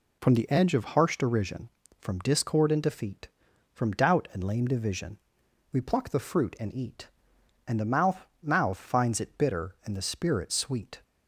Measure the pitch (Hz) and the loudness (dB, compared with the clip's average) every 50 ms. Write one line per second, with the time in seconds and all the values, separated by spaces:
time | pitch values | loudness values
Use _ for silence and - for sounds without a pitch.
0 | _ _ _ _ - 139 123 117 113 - 139 165 185 175 - 120 104 - - 151 | _ _ _ _ 4 4 4 4 4 2 2 4 4 4 2 0 -2 2 4 4
1 | 165 165 - - 139 123 120 113 98 - - - - - _ _ _ - - _ | 4 4 2 -2 -2 0 0 0 -2 -2 -6 -12 -14 -16 _ _ _ -20 -20 _
2 | - - 95 90 - 131 147 - - - - 156 156 151 156 151 151 151 - - | -6 -6 -6 -2 0 0 0 0 0 0 2 2 2 4 2 0 0 -2 -4 -4
3 | 120 101 95 _ - - _ _ _ _ _ _ _ _ _ - 127 113 98 - | -8 -10 -8 _ -20 -20 _ _ _ _ _ _ _ _ _ -2 -2 -2 2 2
4 | - - 123 123 - - - 95 92 98 107 120 123 127 135 120 110 107 95 - | 4 4 4 2 0 -4 -8 -6 -4 -2 -2 -2 0 0 -2 -2 -2 -2 -4 -4
5 | - - 107 _ _ _ _ _ _ _ _ _ _ _ - 131 127 - - 262 | -8 -12 -14 _ _ _ _ _ _ _ _ _ _ _ -4 -4 0 0 -2 -2
6 | - - - 139 - - - 180 123 - - - 113 101 - 131 127 - - - | -2 -2 -4 -4 -4 0 0 0 0 0 -4 -8 -8 -6 -6 -6 -8 -8 -10 -18
7 | - - _ _ _ _ _ _ _ _ _ _ _ - 117 107 107 110 131 147 | -20 -20 _ _ _ _ _ _ _ _ _ _ _ -4 -2 -2 0 0 2 2
8 | 175 190 180 - - _ _ _ - 151 151 185 147 95 95 - - - - 127 | 2 2 0 -2 -12 _ _ _ -2 0 2 2 2 0 -2 -4 -6 0 2 2
9 | 123 117 110 - 107 - _ - 147 135 98 85 82 92 - _ _ 107 101 95 | 2 2 0 -2 -4 -8 _ 0 0 0 0 -2 -6 -6 -12 _ _ -8 -6 -6
10 | - - - _ - 170 147 92 78 - - - - - 139 117 - _ - - | -6 -6 -6 _ -2 0 0 0 -2 -2 -4 -4 -4 -4 -4 -6 -6 _ -18 -20
11 | _ _ _ _ _ | _ _ _ _ _